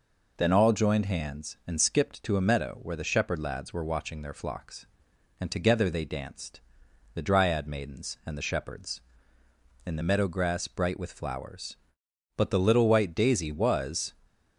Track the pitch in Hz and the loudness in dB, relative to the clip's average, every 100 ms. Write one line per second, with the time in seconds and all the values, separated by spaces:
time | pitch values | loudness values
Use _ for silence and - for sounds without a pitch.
0 | _ _ _ - 85 95 113 107 107 107 | _ _ _ 0 4 6 6 6 4 4
1 | 101 87 73 73 - - - 82 - - | 2 -2 -4 -8 -12 -14 -6 -2 2 2
2 | 139 - - 98 92 113 67 50 - 80 | 0 -4 -2 2 4 2 0 -6 -6 -6
3 | 78 - - 85 76 67 67 87 78 78 | 0 0 0 -2 -2 -4 -6 -6 -2 -4
4 | - 78 73 71 78 55 - - - _ | -4 -10 -10 -8 -8 -8 -12 -20 -20 _
5 | _ _ _ _ 90 95 95 113 95 82 | _ _ _ _ -6 0 2 4 2 0
6 | 76 76 67 - - - _ - - _ | -4 -6 -8 -12 -18 -18 _ -20 -20 _
7 | - - 78 95 92 78 73 71 69 67 | -12 -8 2 4 4 2 -2 -8 -8 -10
8 | - - - 73 - 87 - - 95 - | -12 -10 -8 -6 -4 -4 -4 -14 -12 -14
9 | _ _ _ _ _ _ _ _ - 80 | _ _ _ _ _ _ _ _ -6 -2
10 | 82 101 98 92 87 87 - - 90 - | 2 2 2 0 0 0 -4 -2 -2 -2
11 | 87 - 76 65 60 - - - _ _ | -8 -6 -6 -6 -8 -14 -14 -16 _ _
12 | _ _ _ - 107 95 95 117 113 110 | _ _ _ -4 0 4 4 6 6 4
13 | 95 82 123 110 78 76 117 82 67 85 | 2 0 2 2 -2 -2 0 0 -2 -6
14 | - _ _ _ _ | -8 _ _ _ _